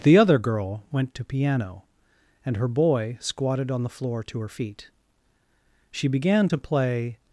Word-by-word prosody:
The 155 +4 +10
other 180 -10 +8
girl 105 -2 -3
went 130 -2 -2
to 125 - -7
piano, 125 -8 -2 0.6
and 125 -4 -2
her 125 +4 0
boy 125 -4 +1
squatted 135 +1 -2
on 125 -2 -2
the 120 - -3
floor 120 -2 -6
to 110 +2 -8
her 110 -1 -7
feet. 105 -3 -9 1.0
She - - -1
began 185 +9 +3
to 165 -2 0
play.... 125 -5 -2
125 Hz, 165 wpm, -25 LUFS, 115-140 Hz, 1.0 s, The